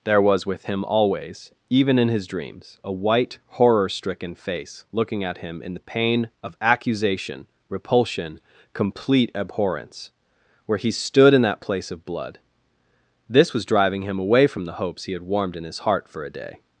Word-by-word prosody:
There 105 -1 +4
was 100 -2 +3
with 95 -2 -6
him 100 -1 -3
always, 105 -1 -1 0.2
even 135 0 +4
in 120 - +4
his 110 -4 -1
dreams, - - -11
a 100 - -7
white, 110 +6 0
horror 115 -6 +4
stricken 95 -2 -6
face - - -9
looking 110 -2 -2
at 90 -1 -6
him 85 -1 -10
in 90 0 -9
the - - -11
pain 115 0 -1
of - - -11
accusation, 110 -5 0 0.2
repulsion, 95 -6 -1 0.3
complete 120 +4 +1
abhorrence, 100 -2 -4 0.6
where 105 -2 -1
he 115 - -1
stood 140 +4 +6
in 130 - +6
that 105 -3 0
place 95 - -5
of 85 -2 -11
blood. 85 - -9 0.9
This - - +6
was - - -2
driving 100 -2 +2
him 100 0 -5
away 120 +9 +5
from 95 -9 -8
the 85 0 -10
hopes 85 - -6
he 95 - -6
had 90 - -7
warmed 95 0 -2
in 85 - -9
his 80 -1 -9
heart - - 0
for - - -10
a - - -10
day. - - -13
100 Hz, 180 wpm, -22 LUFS, 95-115 Hz, 0.9 s, stood